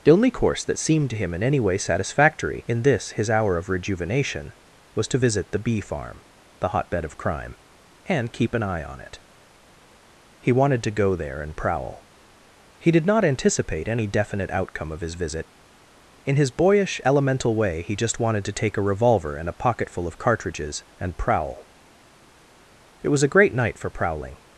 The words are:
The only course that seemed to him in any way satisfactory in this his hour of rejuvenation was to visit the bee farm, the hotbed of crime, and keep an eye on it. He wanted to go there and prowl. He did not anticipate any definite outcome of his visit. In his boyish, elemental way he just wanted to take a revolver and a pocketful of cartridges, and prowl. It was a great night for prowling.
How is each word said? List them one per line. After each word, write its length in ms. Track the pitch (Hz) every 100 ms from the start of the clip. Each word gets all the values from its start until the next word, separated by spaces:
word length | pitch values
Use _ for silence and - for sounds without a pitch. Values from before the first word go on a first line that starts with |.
The 80 | 147
only 200 | 175 254
course 320 | - 95 71
that 160 | - -
seemed 320 | - 156 139
to 40 |
him 180 | 110 87
in 100 | 87
any 160 | 120 143
way 180 | 101 95
satisfactory 840 | - 90 - - 151 - 78 58 -
in 140 | 117
this 300 | 131 113 -
his 180 | - 110
hour 280 | 110 107 87
of 120 | 85
rejuvenation 840 | 92 95 92 85 127 135 - 73 - - - _
was 120 | - 107
to 100 | 131
visit 340 | 123 104 85
the 80 | 107
bee 220 | 113 110
farm, 420 | - 73 60 50 - - - -
the 80 | 95
hotbed 340 | 92 - 87
of 140 | 80 -
crime, 400 | 104 73 60 - - - - -
and 280 | - 170 117
keep 220 | - 113
an 80 | 117
eye 200 | 101 87
on 180 | 71 65
it. 180 | - - - - - - - - - - - - - -
He 120 | -
wanted 320 | 123 139 123
to 60 | 117
go 260 | 104 98 90
there 240 | 73 67
and 160 | 76 80
prowl. 500 | 98 82 65 - - - - - - _ - -
He 140 | 170
did 120 | 165
not 200 | 160 220
anticipate 640 | 180 131 208 - - 80 104
any 180 | 117 104
definite 440 | 107 101 101 92
outcome 420 | 95 92 - 78
of 80 | 80
his 140 | 85
visit. 340 | 85 82 78 - - - - - - - -
In 120 | - 139
his 140 | 135
boyish, 500 | - 175 202 185 -
elemental 540 | 127 143 139 131 123 110
way 260 | 104 80
he 140 | 87 101
just 240 | 117 -
wanted 240 | 113 107
to 80 | 98
take 240 | 95 110 -
a 40 |
revolver 540 | 101 98 120 107 80
and 140 | 73 85
a 40 |
pocketful 540 | - 127 110 104 - 87
of 120 | -
cartridges, 680 | 123 113 92 82 76 - - -
and 160 | 92 -
prowl. 500 | - 101 73 - - - - - _ _ - _ - - - - - -
It 60 | -
was 140 | 143
a 60 | 143
great 260 | 185 208
night 220 | 127 110 -
for 120 | 95
prowling. 480 | - 95 78 65 69 -